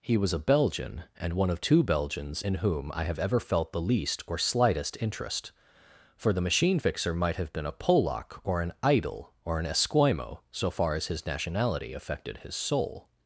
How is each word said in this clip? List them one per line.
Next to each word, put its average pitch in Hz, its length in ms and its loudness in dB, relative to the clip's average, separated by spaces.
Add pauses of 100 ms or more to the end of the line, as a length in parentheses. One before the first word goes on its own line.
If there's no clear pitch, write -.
He 117 140 2
was 98 160 2
a 80 60 0
Belgian, 110 640 2 (160)
and 85 140 -2
one 92 180 2
of 85 100 -2
two 156 220 6
Belgians 73 580 -2
in 98 160 -2
whom 80 400 0
I 80 80 -2
have 80 160 -2
ever 98 220 0
felt 82 320 -2
the 85 80 -2
least 90 460 -2
or 85 120 -4
slightest 117 640 0
interest; - 500 -6 (680)
for 107 160 2
the 90 80 2
Machine 165 380 2
Fixer - 380 0
might 87 220 0
have 85 180 -4
been 76 100 -4
a 80 80 -4
Polak 90 720 0
or 87 160 0
an 85 220 -4
Idol 95 500 2 (100)
or 80 160 -2
an 82 60 -2
Esquimo 80 760 2 (100)
so - 200 -2
far 80 260 0
as 80 100 -4
his 82 180 -4
nationality 82 720 -2
affected - 440 -8
his - 160 -12
soul. - 540 -4 (160)